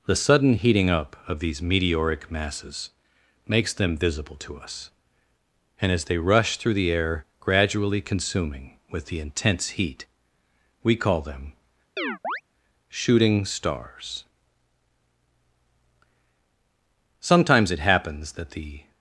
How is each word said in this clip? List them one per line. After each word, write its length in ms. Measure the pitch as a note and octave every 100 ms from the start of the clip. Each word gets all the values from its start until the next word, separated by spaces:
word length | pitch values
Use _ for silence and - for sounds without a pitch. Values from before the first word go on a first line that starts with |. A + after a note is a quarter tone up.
| -
The 80 |
sudden 400 | F#2 - C#3+ C3+
heating 360 | A2 A#2 G#2 F#2
up 280 | E2+ D2 - -
of 120 | D#2
these 220 | E2+ D2+
meteoric 680 | E2+ F#2+ F2+ D#2+ D#2+ D#2 -
masses 600 | D#2+ D2 - C2+ - - _ _ _ _ _ -
makes 280 | A2 G#2+
them 240 | - F#2 D#2
visible 400 | F2 D#2 D2 -
to 180 | - C#2+
us, 360 | - - - _ _ _ _ _ _ _ _ _
and 100 | F#2+
as 140 | F2 -
they 120 | F2
rush 380 | E2+ A2 G#2+ -
through 200 | A#2+ G2+
the 140 | F2+
air, 360 | E2+ E2 D#2+ - _
gradually 580 | - F#2+ G2+ G#2 G2+ G2+
consuming 800 | - G2 - G2+ D#2+ C2+ C2+ _ _
with 180 | E2+ -
the 120 | E2
intense 500 | D2+ - A2 F2 -
heat, 360 | - E2+ C2+ - _ _ _ _ _ _ _
we 140 | A2+ A#2
call 240 | G#2+ E2+
them" 320 | D2 C#2 C#2 _ _ _ _ - C#4 A3 - - _ _ _ _ _
shooting 560 | - - A#2+ A2 G#2
stars." 800 | G2 - E2+ B1+ A#1 - - - _ _ _ _ _ _ _ _ _ _ _ _ _ _ _ _ _ _ _ _ _ _ _ _ _ _ _ _ _ _
Sometimes 500 | - F3 - B2+ F#2+
it 80 | E2+
happens 540 | F2+ F2+ - D2+ D2+
that 180 | - E2
the 360 | - D2+ D2 _ _